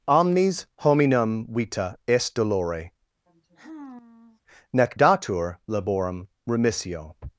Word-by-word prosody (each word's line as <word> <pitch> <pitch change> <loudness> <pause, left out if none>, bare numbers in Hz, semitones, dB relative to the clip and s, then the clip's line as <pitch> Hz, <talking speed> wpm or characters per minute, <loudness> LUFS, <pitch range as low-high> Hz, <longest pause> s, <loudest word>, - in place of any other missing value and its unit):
(Omnis 180 +5 +3
hominum 125 -7 +3
vita 115 -5 -4
est 125 +1 +2
dolore, 90 -6 -2 1.8
Nec 125 -1 +2
datur 90 - +2
laborum 95 -3 -4 0.2
remissio. 100 -9 -2
110 Hz, 75 wpm, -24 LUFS, 90-130 Hz, 1.8 s, Omnis